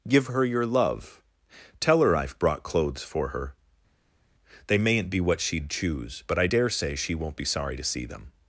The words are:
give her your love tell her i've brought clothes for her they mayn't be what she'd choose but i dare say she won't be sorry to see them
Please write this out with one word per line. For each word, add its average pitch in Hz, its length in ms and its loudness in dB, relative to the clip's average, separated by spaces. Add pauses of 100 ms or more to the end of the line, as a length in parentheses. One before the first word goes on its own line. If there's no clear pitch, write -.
give 127 200 4
her 127 160 0
your 120 220 0
love 107 560 0 (580)
tell 160 220 6
her 104 140 6
i've 69 240 -4
brought 78 240 2
clothes 73 400 0
for 73 260 -4
her 69 260 -8 (1120)
they 104 100 2
mayn't 107 320 0
be 95 100 0
what 85 220 2
she'd 76 280 -4
choose 67 580 -6
but 82 120 0
i 92 80 2
dare 117 260 2
say 73 260 -4
she - 180 -6
won't 80 220 -6
be 73 80 -10
sorry 71 320 -4
to 65 80 -10
see - 200 -6
them - 280 -14 (160)